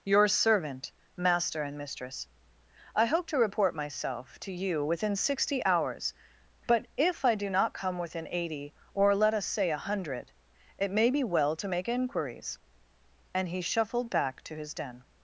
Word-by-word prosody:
Your 200 +1 +6
servant, 175 -11 +3 0.3
master 175 -3 +2
and 145 0 -5
mistress, 140 -3 -7 0.7
I 220 - +6
hope 330 +9 +1
to 295 - -1
report 205 -5 +3
myself 135 -4 -5
to 195 - -7
you 175 -5 -1
within 170 +6 0
sixty 275 +5 +1
hours, - - +1 0.5
but 235 -2 +3
if 325 -1 +2
I 235 -3 +5
do 200 -1 -3
not 190 0 +2
come 185 -2 -3
within 170 -1 -5
eighty, 155 -4 -4 0.2
or 200 0 +5
let 215 +2 +4
us 210 -4 0
say 195 -5 +1
a 150 -2 -2
hundred, 190 -10 -4 0.5
it 200 0 0
may 220 +4 +4
be 280 +1 +1
well 155 -8 +2
to 200 - -4
make 180 +3 -2
inquiries," 250 +2 -2 0.8
and 185 -1 0
he 180 +1 -3
shuffled 225 +6 0
back 140 - 0
to 155 - -9
his 150 0 -7
den. 125 -2 -8
185 Hz, 170 wpm, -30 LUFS, 155-215 Hz, 0.8 s, Your